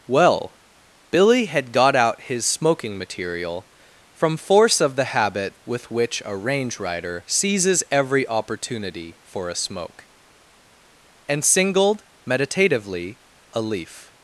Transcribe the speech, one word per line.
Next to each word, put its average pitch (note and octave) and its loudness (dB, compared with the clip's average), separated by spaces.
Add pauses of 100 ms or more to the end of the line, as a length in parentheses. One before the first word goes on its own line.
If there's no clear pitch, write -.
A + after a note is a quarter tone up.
"Well," C3+ 2 (540)
Billy A3 6
had C#3+ -2
got B2+ 4
out A#2 2
his A#2+ -6
smoking D#3 -2
material, F2 -8 (440)
from D#3+ 0
force G#3+ 4
of C#3 2
the C3 0
habit G2+ -2
with A#2+ -6
which A#2 -2
a G#2 -8
range B2 -4
rider F2 -6
seizes F#3+ 0
every C3+ 0
opportunity G#2 -6
for F2+ -10
a F2 -8
smoke, - -10 (1200)
and D3 -2
singled G3 2 (220)
meditatively B2 -2 (320)
a A2+ -2
leaf. G#2 -8 (100)